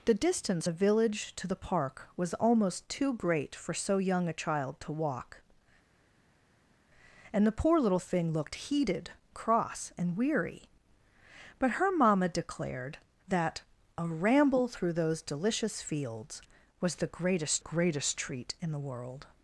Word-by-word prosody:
The 230 - +6
distance 205 - 0
the 175 - 0
village 210 +4 +2
to 190 - -5
the 190 - -2
Park 165 -8 -3
was 180 -1 -2
almost 215 -5 +2
too 275 -2 0
great 170 - -1
for 175 - -7
so 195 +5 +1
young 185 -2 +1
a 160 - -3
child 150 -6 -3
to - - -8
walk, 150 -5 -5 1.9
and 205 +1 +5
the 220 - +3
poor 325 +8 +4
little 195 - +3
thing 175 -2 -1
looked 155 -2 -3
heated, 285 -1 -1 0.2
cross, 225 -1 0
and 175 -1 -2
weary; 265 +7 -1 0.9
but 260 +2 +2
her 380 +1 +3
mamma 210 - +6
declared 155 -5 -6 0.3
that 170 -4 0 0.4
a 165 - -4
ramble 250 - +4
through 185 -7 -3
those 160 -1 -1
delicious 215 +8 -1
fields 115 -8 -7 0.4
was 180 -5 0
the 170 - -1
greatest 180 -3 0
greatest 170 -4 0
treat 125 -4 -5
in 170 -3 -5
the 145 -1 -5
world. 125 0 -10
180 Hz, 145 wpm, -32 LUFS, 160-220 Hz, 1.9 s, The